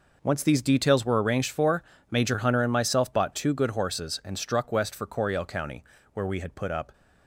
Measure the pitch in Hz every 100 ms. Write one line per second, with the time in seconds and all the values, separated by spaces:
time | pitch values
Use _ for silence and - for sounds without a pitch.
0 | _ _ 131 143 - 143 123 135 143 139
1 | 117 113 107 123 123 - 151 170 - -
2 | _ 120 123 113 120 123 120 120 117 131
3 | 123 110 92 - 147 139 127 110 92 -
4 | 80 - - 95 - 117 - 110 104 -
5 | 104 - 104 95 87 92 73 64 - -
6 | _ - 95 95 87 - 95 82 - _
7 | _ _